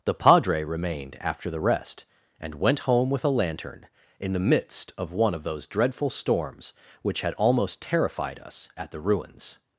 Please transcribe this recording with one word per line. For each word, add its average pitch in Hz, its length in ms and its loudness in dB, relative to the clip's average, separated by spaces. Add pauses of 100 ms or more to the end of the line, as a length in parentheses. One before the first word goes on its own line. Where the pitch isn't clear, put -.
The 98 120 0
padre 98 480 6
remained 78 580 -4
after 82 300 -4
the 80 80 -4
rest, 92 460 0 (340)
and 78 160 -8
went 107 320 2
home 127 240 2
with 135 120 -2
a 151 60 0
lantern 87 580 -2 (320)
in 95 140 -2
the 95 60 0
midst - 580 0
of 85 160 -6
one 101 220 2
of 76 80 -8
those 78 240 -6
dreadful 127 420 0
storms - 640 -4 (300)
which 98 180 -2
had 85 140 -2
almost 113 480 2
terrified 78 580 -2
us - 380 -14
at 85 140 -10
the 78 80 -8
ruins. - 580 -2 (200)